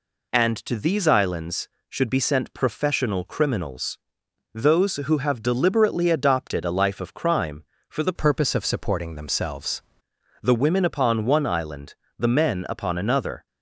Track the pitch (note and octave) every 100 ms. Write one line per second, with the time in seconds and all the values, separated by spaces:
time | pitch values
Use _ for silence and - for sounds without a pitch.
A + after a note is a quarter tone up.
0 | _ _ _ A#2+ A#2 A2 - A#2 C#3 G3+
1 | E3 A#2 F#2+ F2 E2 - - _ _ -
2 | B2 C3 - C3+ - - C3 - D3 -
3 | A#2 F#2+ F2+ - D3 A2 D2+ B1+ - -
4 | _ _ _ _ _ A2+ C3 E3 G3 -
5 | C#3 D3+ D3 B2 A2+ A#2+ F3 A3 G#3+ -
6 | E3+ D#3+ C#3 C3 - F2 F2 F2+ G2 G2
7 | F#2 - E3+ D#3 D#2+ D2+ - _ _ -
8 | D3 - D3+ C#3 - A2+ - A2+ - F2+
9 | E2 D#2 D2+ - D#2+ C#2+ - - _ _
10 | _ _ _ _ A2 A#2 D3 F#3+ F3+ -
11 | B2 A2+ A2 D3+ C3+ E2+ D#2+ C#2+ C#2+ -
12 | _ - A#2 B2+ D#3+ F#2 F2+ G2+ F#2+ F2
13 | G2+ C3 F2+ A#1+ _ _